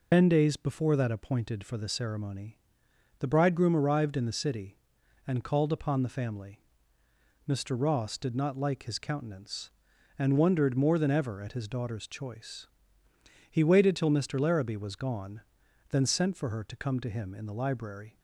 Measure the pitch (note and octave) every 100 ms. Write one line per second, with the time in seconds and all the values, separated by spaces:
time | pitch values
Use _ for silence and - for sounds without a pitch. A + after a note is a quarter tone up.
0 | _ F3 F3+ E3 D3+ C#3+ D3 - D#3 D3
1 | B2 A2 - B2+ G#2+ A2 - A2+ G#2+ -
2 | A#2 G#2+ G2+ G2 G#2 - _ _ _ _
3 | _ _ C3 D#3 F3+ E3+ F3 E3 C#3+ D3
4 | D3+ C#3 A#2 - D3+ A#2 G2 _ _ _
5 | _ _ - B2+ - D3 D3+ D#3+ - C3+
6 | B2+ - A#2+ G#2 G2 G2+ _ _ _ _
7 | _ _ _ _ - C3 - B2 C#3+ C#3
8 | G#2+ - C3 A#2+ C#3+ C3 C#3+ C3+ - -
9 | - D3 A#2+ F#2+ G#2 - - _ _ _
10 | _ - C#3 C#3 E3+ F3 C#3 B2 C#3+ E3+
11 | D3 D3 B2+ G2 G#2 B2+ G#2 B2+ A#2+ A2
12 | - - C3+ A2+ - - - _ _ _
13 | _ _ - _ _ - D#3 F#3 G3 E3+
14 | D#3 D3 C3 C3+ D3+ E3+ A2+ G#2 G2+ G2
15 | C3 A2+ G2 G#2+ _ _ _ _ _ C#3+
16 | C3 - F#3 F3+ B2+ A2 G#2 - C#3 B2+
17 | A#2+ G#2 F#2+ G2+ G#2+ G#2 C3+ B2+ A2 G2+
18 | G#2+ _